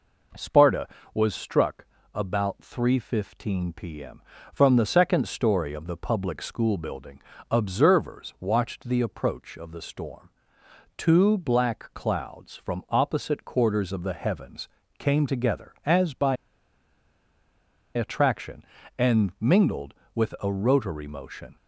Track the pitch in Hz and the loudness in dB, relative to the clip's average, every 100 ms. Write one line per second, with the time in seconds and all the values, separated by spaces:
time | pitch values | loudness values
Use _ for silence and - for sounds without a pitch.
0 | _ _ _ - - 143 143 85 - - | _ _ _ -16 4 6 6 4 -6 -14
1 | - - 110 - - 151 82 - _ _ | -8 0 0 -2 -2 2 2 -2 _ _
2 | _ - 98 101 101 - - - 120 131 | _ -6 -4 -2 -2 -6 -12 -2 0 0
3 | - 113 101 - 107 95 87 - 85 73 | 0 -4 -4 -8 -4 -2 -2 -6 -10 -10
4 | 67 55 _ - - - 139 123 107 175 | -12 -16 _ -20 -20 2 4 6 4 2
5 | 175 170 113 - 113 98 73 76 82 85 | 4 0 -2 -2 0 2 -2 -6 -8 -8
6 | - 110 92 78 - - 113 98 78 67 | -4 -2 -2 -6 -10 -2 0 0 -4 -10
7 | 71 69 - - - 120 101 92 160 185 | -12 -18 -20 -20 -2 -2 -2 2 4 4
8 | 76 52 - _ 92 117 117 - 120 123 | 0 -14 -18 _ -2 0 -2 -8 -4 -2
9 | 117 - 120 65 - - 82 82 - - | -2 -2 -4 -4 -14 -14 -12 -12 -12 -10
10 | 78 67 - _ _ _ _ - _ - | -10 -12 -20 _ _ _ _ -20 _ -4
11 | - 170 202 214 147 123 123 113 - - | 2 4 4 2 2 2 2 -4 -12 -6
12 | 113 90 60 - - - - 90 - 120 | -2 -2 -4 -14 -20 -12 -6 -6 -2 0
13 | 143 151 - 151 - 127 117 104 92 92 | 0 -2 -4 -6 -2 0 2 2 -2 -4
14 | 92 92 110 78 64 - - _ _ _ | -6 -4 -4 -4 -10 -16 -18 _ _ _
15 | 143 147 147 127 117 90 - _ - 180 | 0 0 0 0 0 -2 -8 _ 0 0
16 | 180 139 139 131 _ _ _ _ _ _ | 0 0 -2 -2 _ _ _ _ _ _
17 | _ _ _ _ _ _ _ _ _ 120 | _ _ _ _ _ _ _ _ _ -6
18 | 113 - 143 - - 62 - - - - | -4 0 0 0 -8 -14 -20 -20 -18 -2
19 | 123 113 101 - 113 196 165 76 71 _ | 2 4 2 0 2 4 4 0 -8 _
20 | _ - 113 - 98 98 110 139 107 76 | _ -2 -2 -2 -4 0 2 2 0 -6
21 | 73 73 67 - 65 - | -8 -10 -12 -14 -16 -18